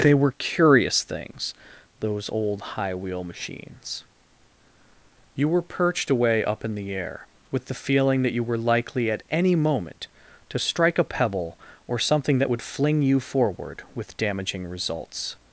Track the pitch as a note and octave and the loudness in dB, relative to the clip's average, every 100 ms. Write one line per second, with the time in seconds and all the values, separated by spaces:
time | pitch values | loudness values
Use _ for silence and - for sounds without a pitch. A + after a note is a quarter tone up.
0 | D3 C#3+ C#3 - - - D#3+ C3+ D#2 - | 6 6 4 0 -6 4 8 8 6 0
1 | - E2 - - - - - - _ _ | -2 -8 -10 -10 -10 -12 -20 -20 _ _
2 | A2 G#2 - A2 G#2 G2+ - - G2 F#2 | -4 -4 -4 -2 -2 -4 -6 -6 -4 -4
3 | F#2+ F#2 F2 - - - - - - - | -6 -6 -6 -10 -12 -12 -14 -16 -12 -12
4 | - _ _ _ _ _ _ _ _ _ | -14 _ _ _ _ _ _ _ _ _
5 | _ _ _ - D3 F3 E3 - F3 E3+ | _ _ _ -2 0 0 -2 -2 0 0
6 | - B2+ A#2 A2 G#2 A2 A2+ G#2 G2 F#2+ | 0 2 4 2 0 -2 -4 -6 -6 -6
7 | E2 D#2+ - _ _ C3 - C3 - C3+ | -6 -10 -18 _ _ -6 -6 -8 0 2
8 | C3+ C3+ B2+ A#2+ A#2 A#2 A#2 A#2 - B2+ | 4 2 0 0 -2 -2 2 0 0 -2
9 | A2+ G#2+ - D#3+ F#3 E3+ D3+ C3 E2 - | -2 -2 -4 0 2 2 2 0 -4 -12
10 | - _ - - _ B2 - - E3+ E3+ | -18 _ -20 -20 _ -4 -4 2 2 2
11 | D#3+ - A#2+ G2 E2 - - - - A#2+ | -2 0 0 0 -4 -8 -20 -20 -6 -4
12 | - D3+ C#3+ C3+ B2+ A#2 - - D3 D3+ | 2 2 4 2 2 0 -4 0 2 4
13 | C3+ C3+ - C3+ A2+ F2+ D#2 - - B2 | 4 2 2 2 2 0 -10 -12 -10 -10
14 | G#2+ - G#2 G2 F#2+ F#2+ F2+ F2+ - E2 | -10 -4 -2 -2 -4 -6 -8 -6 -6 -6
15 | - - - - _ | -8 -10 -10 -12 _